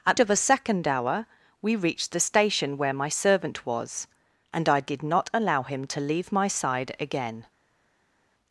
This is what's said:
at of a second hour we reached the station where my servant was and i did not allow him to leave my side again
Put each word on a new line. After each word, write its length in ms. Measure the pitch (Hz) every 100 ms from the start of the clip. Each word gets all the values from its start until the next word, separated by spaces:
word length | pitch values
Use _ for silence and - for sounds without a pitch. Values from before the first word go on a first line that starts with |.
at 140 | - 175
of 120 | 214
a 60 | 202
second 500 | - 269 - 185 160
hour 400 | 131 120 185 226 _ _ _
we 140 | 208
reached 360 | 226 170 - -
the 80 | 175
station 600 | - 214 208 - 143 139
where 140 | 139
my 160 | 139 143
servant 580 | - 202 196 160 - -
was 400 | 117 117 - - _ _ _ _
and 160 | 170 156
i 140 | 143
did 220 | 135 139
not 260 | 151 175 -
allow 300 | 226 202 147
him 240 | 131 139 135
to 140 | 151
leave 320 | 143 160 180
my 140 | 196 196
side 480 | - 139 127 131 -
again 460 | 147 147 120 113 - _ _ _ _ _ _ _ _ _ _